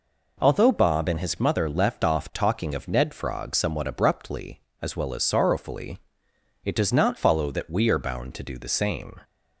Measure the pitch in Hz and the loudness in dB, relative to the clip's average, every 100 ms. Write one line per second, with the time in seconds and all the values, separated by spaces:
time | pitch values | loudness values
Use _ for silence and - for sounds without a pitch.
0 | _ _ _ - 143 147 240 208 92 78 | _ _ _ 0 2 6 4 4 2 4
1 | 80 80 87 - 127 156 80 76 101 - | 0 -2 -2 0 0 0 0 0 0 2
2 | 85 78 - - 104 - 80 69 - 110 | 0 0 -2 0 0 0 -4 -6 0 0
3 | 151 - 64 52 53 - 82 78 69 - | 0 -2 -6 -6 -4 -2 0 -2 -4 2
4 | 117 - - 67 50 - _ _ 85 85 | 0 0 -6 -8 -8 -14 _ _ -6 -4
5 | 71 62 - 110 175 98 - 55 50 - | -4 -2 0 2 2 0 -4 -8 -8 -12
6 | _ _ _ _ _ _ 101 95 101 127 | _ _ _ _ _ _ -2 0 2 4
7 | 220 240 - 80 73 73 - 87 113 78 | 2 2 2 4 0 -4 -4 0 2 2
8 | 65 62 64 - 67 64 - - 208 165 | 0 -6 -8 -10 -8 -8 -6 -2 -2 -4
9 | 50 - - _ _ _ | -10 -16 -20 _ _ _